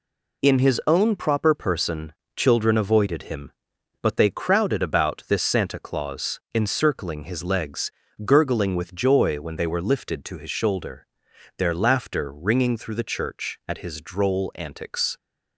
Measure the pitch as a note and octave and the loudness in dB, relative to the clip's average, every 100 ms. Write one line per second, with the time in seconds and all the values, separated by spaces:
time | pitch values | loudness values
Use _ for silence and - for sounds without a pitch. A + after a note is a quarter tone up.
0 | _ _ _ _ C#3 C3 C3+ A#2+ - E3+ | _ _ _ _ 4 6 4 2 2 4
1 | A3 G3+ - C#3+ D#3+ D3+ G2+ E2+ - D#2 | 2 0 -2 2 2 2 -2 -2 -2 -4
2 | D#2 _ _ - C#3 A#2+ A2 A2 G2+ A2 | -8 _ _ 0 2 4 4 2 4 2
3 | G2+ D#2+ - D2 D2 _ _ _ _ _ | 2 -4 -6 -10 -10 _ _ _ _ _
4 | A2+ - G#2+ - - G3+ G3+ G2+ E2+ E2+ | -2 4 2 2 2 2 2 0 0 2
5 | D#2 - - G2 - A#2+ G2 E2+ - D#2+ | 0 -2 -2 0 2 0 0 -4 -6 -6
6 | C#2+ C#2 - - _ A2+ G#2+ - D3+ - | -4 -6 -8 -10 _ -2 -2 2 0 0
7 | F#2 D2+ D2 E2+ F2 F#2+ D2 C#2+ - _ | -6 -6 -6 -8 -2 -2 -2 -8 -10 _
8 | _ - G#2 C#3 C#3+ A#2+ G2 F2+ F2 F2+ | _ -12 4 4 4 2 2 0 -4 -2
9 | B2+ C#3 F#2 D2 D#2+ E2 E2+ E2+ F#2 - | 2 4 4 0 -6 -4 -2 -2 0 -2
10 | - D2+ - F2 D2+ - A2 F#2+ D2+ C2+ | -2 -8 -6 -12 -8 -2 -2 -2 -6 -14
11 | _ _ _ _ - - F2+ E2+ A2+ C3 | _ _ _ _ -20 -2 -2 2 2 2
12 | - D#2+ C#2+ D2 F2 B2 B2 A#2 - G#2+ | -2 -6 -6 -4 0 2 0 -2 -4 -6
13 | A2+ - D2+ - - - - E2+ F2+ D#2 | -4 -4 -6 -6 -10 -10 -10 -8 -6 -10
14 | D2+ F#2+ G2 F#2+ F#2+ - D#2+ - - - | -8 0 2 2 -2 -6 -10 -10 -10 -6
15 | - - _ _ _ | -6 -6 _ _ _